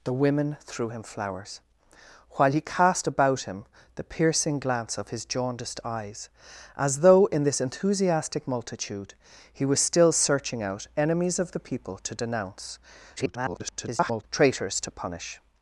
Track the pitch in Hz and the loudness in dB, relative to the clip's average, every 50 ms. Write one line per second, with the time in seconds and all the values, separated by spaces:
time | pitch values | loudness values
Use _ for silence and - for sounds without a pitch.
0 | _ 135 127 131 143 143 143 147 147 147 147 - - - - - 120 113 117 117 | _ -4 0 2 2 2 4 2 0 -2 -4 -8 -14 -14 -6 -6 -6 -6 -6 -12
1 | 104 - - - 104 101 95 92 101 - - - _ _ _ _ _ _ - - | -14 -14 -8 -6 -6 -6 -6 -8 -12 -14 -16 -18 _ _ _ _ _ _ -20 -20
2 | - - - - _ _ - - 143 139 139 156 - - - - 180 185 175 - | -20 -20 -20 -20 _ _ 2 4 4 4 4 0 -4 -4 2 4 4 4 4 2
3 | - 160 135 - 139 135 135 127 - 110 92 98 113 _ _ - _ _ _ - | -4 -2 2 2 2 2 2 0 -4 -10 -10 -12 -14 _ _ -20 _ _ _ -14
4 | - _ - - 160 160 156 - - 165 147 139 127 131 123 117 117 - - - | -14 _ -2 2 2 2 2 2 -2 -2 -4 -2 -2 -2 -2 -2 -4 -6 -8 -8
5 | 101 - 123 113 - - - 127 123 127 123 120 120 - - - - 120 113 113 | -6 -8 -8 -10 -8 -6 -4 -4 -4 -4 -6 -8 -10 -10 -12 -10 -8 -8 -8 -6
6 | 107 104 110 - - - _ _ - - - - - - - - 139 143 131 139 | -8 -10 -14 -14 -16 -18 _ _ -20 -20 -20 -20 -20 -18 -6 -2 -2 -2 0 6
7 | 156 185 185 190 202 - - 151 147 143 135 - 131 131 - - - 196 202 190 | 8 10 10 10 8 6 4 2 2 2 0 0 -2 -4 -4 -2 0 0 2 2
8 | 196 180 165 156 151 - - 151 - - 127 120 113 - 127 - - - 107 101 | 2 2 2 0 -2 -4 -8 -6 -4 -4 -6 -4 -6 -8 -12 -12 -10 -8 -8 -10
9 | 98 - - _ _ - - - - _ _ - 139 135 139 135 - - - 175 | -10 -12 -18 _ _ -20 -20 -20 -20 _ _ -4 0 0 2 2 0 2 6 6
10 | 170 165 156 - - - 143 135 - - 131 117 104 95 95 104 - - _ - | 6 6 6 4 2 2 2 0 0 -6 -6 -4 -4 -4 -6 -8 -10 -6 _ 0
11 | 147 156 165 170 175 180 175 - 180 170 - 165 _ - 131 123 _ - 95 - | 0 0 0 0 0 -2 0 -2 -4 -4 -6 -10 _ -6 -8 -8 _ -10 -12 -10
12 | _ - 117 - 120 117 117 113 101 95 - - - - - - _ - - - | _ -12 -8 -6 -6 -4 -4 -4 -4 -6 -10 -14 -14 -14 -16 -16 _ -20 -20 -20
13 | - - - - - - - 123 131 - - - - - _ - - 107 120 - | -20 -20 -8 -6 -6 -6 -4 -4 -6 -6 -6 -8 -10 -12 _ -10 -8 -6 -2 -2
14 | 170 - 117 110 - - - - 156 135 120 - - 98 - - - - _ - | 0 0 -2 -6 -6 -8 2 4 4 4 4 0 -6 -4 -4 -6 -6 -8 _ -10
15 | - 95 87 82 - - - - _ _ _ _ | -8 -8 -8 -8 -12 -14 -14 -18 _ _ _ _